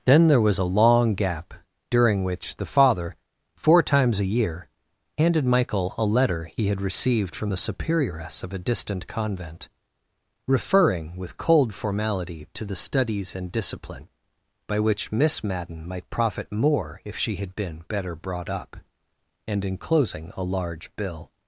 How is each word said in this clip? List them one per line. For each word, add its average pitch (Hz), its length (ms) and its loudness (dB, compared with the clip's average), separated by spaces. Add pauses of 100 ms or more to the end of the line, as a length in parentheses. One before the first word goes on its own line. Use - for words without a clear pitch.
Then 160 220 8
there 143 140 6
was 104 160 4
a 92 160 0
long 117 400 6
gap, 92 400 -4 (380)
during 113 320 4
which 92 340 -4
the 98 80 -4
father, 95 500 2 (400)
four 165 280 6
times 127 360 2
a 101 60 0
year, 95 420 -2 (520)
handed 160 260 2
Michael 123 500 0
a 117 100 0
letter 104 500 0
he 104 120 -2
had 98 140 -2
received 101 540 0
from 104 160 -4
the 92 80 0
superioress 104 840 -4
of 92 120 -8
a 95 40 -4
distant 95 480 -2
convent, 90 640 -6 (800)
referring 104 720 2
with 92 180 -8
cold 139 380 4
formality 98 800 -2
to - 100 -6
the 98 120 -4
studies 110 600 0
and 90 160 -6
discipline - 560 -4 (600)
by 104 120 0
which 107 320 0
Miss 135 320 2
Madden 87 420 -4
might 90 220 -8
profit - 420 -2
more 107 540 0
if 104 140 -8
she 107 180 -2
had 92 220 -6
been 85 320 -6
better 90 260 -4
brought 87 340 -6
up, 92 280 -8 (680)
and 101 180 -2
enclosing 95 720 0
a 92 60 -4
large 90 520 -4
bill. 85 380 -8 (140)